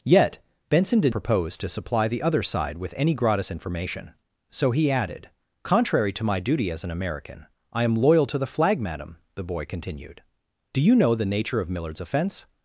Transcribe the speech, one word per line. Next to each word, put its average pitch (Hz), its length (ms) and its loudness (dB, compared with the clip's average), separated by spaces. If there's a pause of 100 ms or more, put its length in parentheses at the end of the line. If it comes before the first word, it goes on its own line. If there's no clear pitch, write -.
Yet, 139 360 4 (300)
Benson 190 300 4
did 147 140 2
propose 95 460 0
to 90 100 -4
supply 110 400 0
the 113 140 -4
other 156 200 0
side 78 360 -2
with 90 180 -8
any 156 180 0
gratis 107 380 0
information. 87 640 -8 (360)
So 131 220 0
he 147 180 2
added: 117 400 -4 (340)
"Contrary 156 500 2
to - 100 -6
my 101 160 0
duty 104 320 0
as 80 120 -6
an 90 80 -4
American. 82 540 -6 (260)
I 117 120 0
am 113 120 2
loyal 143 320 6
to 143 100 -4
the 131 80 -2
Flag, 170 340 0
madam," 82 380 -8 (180)
the 95 80 -6
boy 85 220 -4
continued. 82 560 -10 (500)
"Do 135 80 0
you 214 160 6
know 127 200 4
the 110 100 -2
nature 104 340 0
of 87 80 -4
Millard's 82 320 -6
offense?" 151 460 -4 (200)